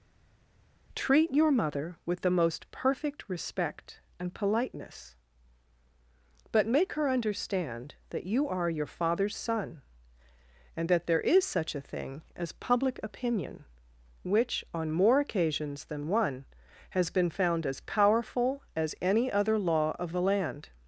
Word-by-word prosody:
Treat 295 +2 +3
your 305 +1 +5
mother 165 - 0
with 175 +1 -2
the 180 - +2
most 170 -2 +1
perfect 280 +2 -1
respect 180 -2 -5 0.2
and 180 0 -5
politeness; 200 - -3 1.4
but 215 -1 +4
make 290 +11 +3
her 300 -2 +1
understand 190 - -2
that - - -5
you 250 +10 +1
are 175 -7 -1
your 150 -2 -2
father's 170 +7 -1
son, 210 - -4 0.9
and 165 +1 -3
that 175 -1 +3
there 165 -1 +2
is 375 +2 +5
such 165 - -2
a 145 - -4
thing 140 +1 -8
as 170 -1 -5
public 250 +1 0
opinion, 215 - -4 0.6
which, 220 +6 +1
on 160 -2 -2
more 205 - +5
occasions 155 - -1
than 150 0 -6
one, 180 - 0 0.4
has 180 -2 0
been 180 -2 +2
found 170 -3 0
as 135 -1 -4
powerful 235 +6 +2
as 160 -1 -1
any 220 +8 +2
other 210 +2 +2
law 160 -5 +1
of 175 -2 -4
the 180 +1 -1
land. 190 -6 0
185 Hz, 140 wpm, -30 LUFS, 165-230 Hz, 1.4 s, your